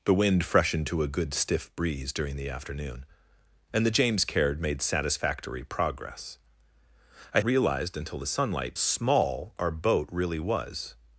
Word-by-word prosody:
The 100 - +6
wind 95 -3 +4
freshened 85 -2 +3
to 80 -3 0
a - - -1
good 75 +1 -3
stiff 70 - 0
breeze 75 -6 -3
during 70 -1 -4
the 70 0 -6
afternoon, 65 0 -8 0.7
and 110 +1 +2
the 115 - +4
James 115 -5 +4
Caird 70 +1 +1
made 75 -4 -2
satisfactory 75 -4 -1
progress. - - -5 1.0
I - - +7
realized 95 - +1
until 80 +2 -7
the - - -7
sunlight - - -1
small - - +2
our 85 -2 -1
boat 80 -1 +1
really 90 -2 -2
was. 80 - -4
80 Hz, 150 wpm, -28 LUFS, 70-90 Hz, 1.0 s, I